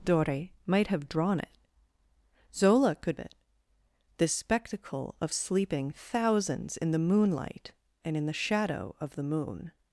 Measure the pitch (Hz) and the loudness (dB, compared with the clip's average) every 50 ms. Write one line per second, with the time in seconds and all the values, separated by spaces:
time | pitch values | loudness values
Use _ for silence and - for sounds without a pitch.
0 | - 180 175 160 156 151 139 139 165 185 - _ _ - 185 202 214 - 202 151 | 4 4 4 4 4 2 0 -4 -6 -10 -16 _ _ 2 2 2 2 2 0 -2
1 | 143 - - 156 165 196 202 156 - - _ _ _ _ _ _ _ _ _ _ | -2 -2 0 0 2 2 2 0 -2 -6 _ _ _ _ _ _ _ _ _ _
2 | _ _ _ _ _ _ _ _ _ _ - - 202 190 214 262 277 214 147 - | _ _ _ _ _ _ _ _ _ _ -2 4 6 6 8 6 4 2 0 0
3 | - 175 147 - - - - _ _ _ _ _ _ _ _ _ _ _ _ _ | -4 -6 -4 -4 -10 -14 -16 _ _ _ _ _ _ _ _ _ _ _ _ _
4 | _ _ _ - 165 156 - - - - 226 233 226 - - 196 - - - 135 | _ _ _ 0 0 0 0 -4 0 0 -2 -2 0 -6 -12 -10 -10 -8 -8 -8
5 | 131 - - _ 165 156 - - - - 190 196 196 - 165 143 135 139 151 - | -8 -8 -6 _ -6 -4 -4 -6 -4 0 0 0 0 0 -2 -4 -4 -4 -8 -10
6 | - - - 240 226 226 220 208 190 - 131 - - - - - 165 165 160 160 | -10 -4 -2 0 2 4 2 2 2 0 -4 -4 -6 -10 -8 -4 -2 0 2 2
7 | 160 170 190 208 214 202 170 - 143 - - - _ - _ _ _ _ _ _ | 2 4 4 4 4 4 2 -2 -4 -8 -12 -14 _ -20 _ _ _ _ _ _
8 | _ 170 156 151 151 151 151 - - - 214 214 214 185 143 - 98 98 - _ | _ -4 -4 -2 -2 -2 -4 -4 -2 -2 0 0 0 -2 -4 -6 -8 -10 -10 _
9 | 160 139 - - 139 143 151 156 143 156 101 80 180 165 _ _ _ _ | -10 -10 -8 -8 -4 -2 -2 -2 -4 -4 -8 -10 -12 -14 _ _ _ _